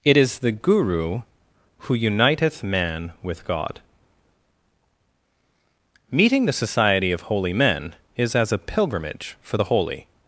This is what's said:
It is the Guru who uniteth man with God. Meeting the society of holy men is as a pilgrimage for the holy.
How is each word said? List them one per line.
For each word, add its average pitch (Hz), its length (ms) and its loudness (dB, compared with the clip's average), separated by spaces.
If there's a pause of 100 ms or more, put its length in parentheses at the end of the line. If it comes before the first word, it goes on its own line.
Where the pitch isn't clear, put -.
It 147 140 6
is 131 220 4
the 120 120 0
Guru 107 680 0 (600)
who - 120 -2
uniteth 120 680 0
man 85 480 -4 (100)
with 87 240 -8
God. - 360 -6 (2250)
Meeting 233 360 2
the 147 80 2
society 98 580 2
of 85 100 -2
holy 95 320 -2
men 95 400 0 (220)
is 120 200 -2
as 113 160 2
a 104 60 0
pilgrimage 98 840 -6
for - 180 -6
the 104 80 0
holy. 85 420 -2 (200)